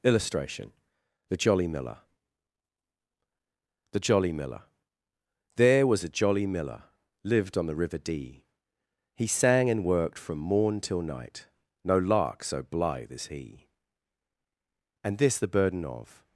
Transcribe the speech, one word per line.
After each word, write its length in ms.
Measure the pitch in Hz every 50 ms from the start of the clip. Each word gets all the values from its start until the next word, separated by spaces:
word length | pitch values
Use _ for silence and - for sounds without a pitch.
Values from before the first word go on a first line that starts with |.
| -
Illustration: 680 | 127 120 110 - - - 80 69 - - - - - _ _ _ _ _ _ _ _ _ _ _ _
The 80 | 95
Jolly 300 | 85 - 113 101 92 90
Miller 320 | 82 80 71 64 58 55 - _ _ _ _ _ _ _ _ _ _ _ _ _ _ _ _ _ _ _ _ _ _ _ _ _ _ _ _ _ _ _ _ _ _ _ _ _ _
The 80 | - 101
Jolly 340 | - - 110 98 92 87 80
Miller 300 | 76 71 65 58 50 - _ _ _ _ _ _ _ _ _ _ _ _ _ _ _ _ _ _
There 280 | - 120 123 131 135 139
was 180 | 131 110 92 87
a 60 | 82
jolly 380 | - - 107 101 101 101 101
miller 380 | 98 92 87 76 65 55 53 - _ _ _ _ _ _ _ _
Lived 320 | 98 120 110 95 92 -
on 120 | 95 85
the 80 | 80 76
river 240 | 78 87 82 - 78
Dee; 480 | _ - 82 73 67 64 67 65 _ _ _ _ _ _ _ _ _ _ _ _ _ _ _
He 120 | - 117
sang 420 | 110 - - - 127 127 127 127 123
and 160 | 113 110 92
worked 320 | 87 90 85 82 - -
from 220 | - - - 82 73
morn 420 | 76 87 101 104 107 107 107 104
till 220 | - - 98 87 85
night, 420 | 78 71 62 60 - _ - - _ _ _ _ _ _ _ _
No 160 | 87 95 92
lark 440 | 90 95 107 107 80 60 - _ -
so 200 | - - 67 64
blithe 480 | _ 78 85 85 82 71 64 57 52
as 160 | 64 64 -
he. 400 | - 76 71 65 53 52 69 _ _ _ _ _ _ _ _ _ _ _ _ _ _ _ _ _ _ _ _ _ _ _ _ _ _ _ _ -
And 160 | 101 101 104
this 180 | 143 135 -
the 100 | - 104
burden 380 | 92 - 101 95 95 87 90 82
of 400 | 69 60 58 57 - - - _ _ _